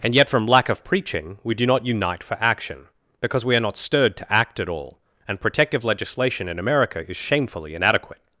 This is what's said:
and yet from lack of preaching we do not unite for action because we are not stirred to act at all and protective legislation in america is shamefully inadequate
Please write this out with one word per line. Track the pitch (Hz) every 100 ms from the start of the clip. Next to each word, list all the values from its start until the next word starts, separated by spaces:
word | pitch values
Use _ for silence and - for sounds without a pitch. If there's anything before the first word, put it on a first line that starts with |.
and | 117
yet | 123 139
from | 127 110
lack | 127 -
of | 104
preaching | - 190 190 82 80 101
we | 113
do | 110 123
not | 131
unite | 123 110 90 90
for | - 110
action | 113 113 - 69 67 _ _ _
because | 120 131
we | 120
are | 123
not | 110 -
stirred | - 147 123 -
to | -
act | 107 117 -
at | 87
all | 80 67 - _ _ -
and | 98
protective | 110 - 151 131
legislation | 117 104 - - 127 - 90
in | 85
america | 104 143 117 - 80
is | 90
shamefully | - 147 123 - 78
inadequate | 82 95 110 - - _ _